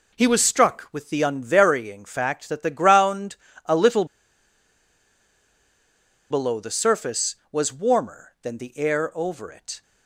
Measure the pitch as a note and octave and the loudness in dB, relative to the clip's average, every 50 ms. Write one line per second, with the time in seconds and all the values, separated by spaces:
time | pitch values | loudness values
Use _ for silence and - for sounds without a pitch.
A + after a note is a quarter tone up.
0 | _ _ _ - A#3 B3 A#3+ A3 - - - - A#3+ E3+ - - - _ - D3 | _ _ _ 0 2 2 4 2 2 0 4 4 2 2 2 -6 -20 _ -14 -14
1 | - - D#3+ D3 D3 C#3+ C#3 C3+ B2 A#2 E3 F#3+ G3+ F3+ D3 B2+ A2+ G#2 G2+ G2+ | -10 -6 -2 0 0 0 0 -4 -4 2 6 6 6 6 4 0 -4 -10 -14 -16
2 | G2+ - - C3+ B2 C3 D3 _ - - D#3 C#3+ - D#3+ C#3+ C3 E3 F#3+ G3 G3 | -20 -12 -6 -4 -4 -4 -6 _ -8 -10 -10 -6 -6 -6 -4 2 4 6 6 6
3 | G3 G3 G3 G3 G3+ G3+ - _ _ _ _ - _ - D#3+ D#3+ F#3+ A#3+ - G#3+ | 4 2 -2 -6 -10 -14 -14 _ _ _ _ -14 _ -2 0 4 4 4 4 2
4 | F3+ D3 _ _ _ _ _ _ _ _ _ _ _ _ _ _ _ _ _ _ | -2 -2 _ _ _ _ _ _ _ _ _ _ _ _ _ _ _ _ _ _
5 | _ _ _ _ _ _ _ _ _ _ _ _ _ _ _ _ _ _ _ _ | _ _ _ _ _ _ _ _ _ _ _ _ _ _ _ _ _ _ _ _
6 | _ _ _ _ _ _ D3+ C#3 C3 B2 A#2 A2 G2+ A2+ - - - A3+ A3 - | _ _ _ _ _ _ -4 -2 -2 -2 -4 -4 -6 -8 -8 -2 0 0 0 0
7 | - C3+ A2+ - - - - _ _ _ - D3+ D3+ C3 C3 C#3 F#3+ B3 B3+ A3 | -4 -8 -6 -6 -6 -6 -8 _ _ _ -6 -4 -4 -4 -6 -4 0 0 0 0
8 | C#3+ - - - - - _ _ _ A#2+ A#2 A2+ B2 B2 _ C#3+ D3 D3+ D3+ D3 | 0 -4 -14 -20 -20 -20 _ _ _ -10 -10 -10 -14 -14 _ -4 -2 -2 -2 -2
9 | D#3+ - - E3 E3 F3+ E3+ B2+ G#2+ E2+ - - _ - - - _ _ _ _ | -4 -6 -6 -6 -6 -6 -8 -10 -14 -16 -18 -18 _ -16 -16 -16 _ _ _ _
10 | _ | _